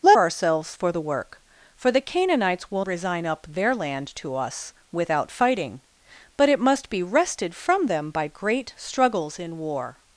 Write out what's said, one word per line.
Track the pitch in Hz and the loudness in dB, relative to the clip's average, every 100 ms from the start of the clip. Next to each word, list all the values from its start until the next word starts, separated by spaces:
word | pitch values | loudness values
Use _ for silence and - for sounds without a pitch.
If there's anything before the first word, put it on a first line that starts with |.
Let | 370 415 | 10 8
ourselves | 170 - 170 160 160 | 6 2 2 2 -2
for | - 175 | -4 -2
the | 170 | -2
work, | 151 139 - - _ _ - _ | -2 -4 -4 -16 _ _ -20 _
for | 254 | 0
the | 254 | 0
Canaanites | - 349 370 294 185 180 - | 0 0 2 2 2 -2 -4
will | 190 190 | -4 -4
resign | 175 185 175 165 | -4 -2 -2 -2
up | 156 165 | -4 -6
their | 156 214 247 | -2 -2 0
land | 151 135 139 - | -4 -6 -8 -10
to | 151 131 | -8 -4
us | 123 - - _ _ | -4 -8 -14 _ _
without | 170 165 151 - | -4 0 0 -2
fighting, | - 247 240 135 127 _ _ _ - - - | 0 0 0 -4 -10 _ _ _ -20 -16 2
but | 285 | 2
it | 277 | 4
must | 254 269 - | 4 2 -2
be | 196 | -6
wrested | 180 262 359 - 170 | 0 0 0 -4 -6
from | - - 381 285 | -4 0 0 2
them | 160 151 | 0 -2
by | 160 151 | -4 -6
great | - 202 240 - - | -4 -4 -4 -6 -14
struggles | - - 254 208 151 - | -8 0 2 2 -4 -8
in | 170 165 | -10 -8
war. | 156 143 120 127 _ | -4 -4 -6 -12 _